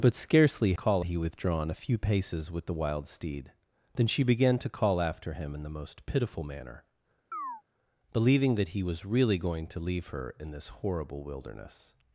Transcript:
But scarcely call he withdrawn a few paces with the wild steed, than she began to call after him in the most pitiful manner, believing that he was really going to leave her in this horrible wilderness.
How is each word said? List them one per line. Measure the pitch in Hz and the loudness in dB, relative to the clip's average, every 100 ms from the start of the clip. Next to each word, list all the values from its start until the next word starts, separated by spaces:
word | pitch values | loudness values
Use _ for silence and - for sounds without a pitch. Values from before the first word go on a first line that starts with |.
But | 127 | 6
scarcely | - - 160 151 - 104 | 4 4 6 6 6 2
call | 87 107 98 | 4 4 2
he | 85 85 | 2 0
withdrawn | 82 - 92 82 78 | -2 0 0 0 0
a | 82 | -4
few | - 113 | -2 0
paces | 104 101 - 82 80 | 2 2 0 -4 -4
with | 85 - | -6 -4
the | |
wild | 80 76 76 69 | -2 0 -2 -6
steed, | - 85 71 65 _ _ _ _ | -8 -6 -6 -10 _ _ _ _
than | - 117 | 0 2
she | - | 4
began | 123 117 131 123 | 2 6 6 4
to | 117 | -2
call | - 104 90 | 0 2 2
after | 82 - - | 0 -2 -8
him | 78 73 | -6 -6
in | 73 | -6
the | 76 | -8
most | 76 73 - | -8 -10 -12
pitiful | - 139 120 - | -4 -2 -2 -4
manner, | 73 69 62 58 _ _ _ _ _ 1077 1077 906 _ _ _ _ _ | -8 -10 -12 -16 _ _ _ _ _ -10 -10 -12 _ _ _ _ _
believing | 120 117 139 135 | 0 4 4 2
that | 110 95 | 2 0
he | 104 | -2
was | 90 82 | -4 -4
really | 98 120 123 95 | -2 2 2 2
going | 87 82 80 | 0 -4 -6
to | 82 | -6
leave | 85 90 - | -4 -4 -4
her | 71 64 - | -8 -8 -10
in | 78 | -12
this | 73 - - | -10 -12 -6
horrible | 104 87 76 71 | -4 -4 -4 -8
wilderness. | 71 67 58 52 50 - - _ _ | -8 -10 -12 -14 -16 -18 -20 _ _